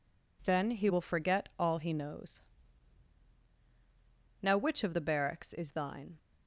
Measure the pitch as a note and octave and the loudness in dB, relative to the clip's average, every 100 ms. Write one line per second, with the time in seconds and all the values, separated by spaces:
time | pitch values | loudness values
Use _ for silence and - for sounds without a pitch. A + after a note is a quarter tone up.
0 | _ _ _ _ - F#3 G#3+ A3+ G3+ F3+ | _ _ _ _ 2 2 2 2 2 2
1 | - E3+ D#3 F#3+ - - E3+ E3 E3 D#3 | 0 -2 2 0 -2 0 0 2 -2 -2
2 | C#3+ E3 - - - - - - - - | -4 -8 -12 -16 -20 -20 -20 -20 -20 -20
3 | - _ - - - _ _ _ _ _ | -20 _ -20 -20 -20 _ _ _ _ _
4 | _ _ _ _ G3 G3+ C4+ - F#3+ E3 | _ _ _ _ 2 4 4 0 0 0
5 | D3+ D3 C#3+ D#3+ - - D3+ D#3+ C#3+ - | 2 2 0 -2 -8 -6 -6 -4 -6 -8
6 | D3+ D#3+ _ _ | -14 -16 _ _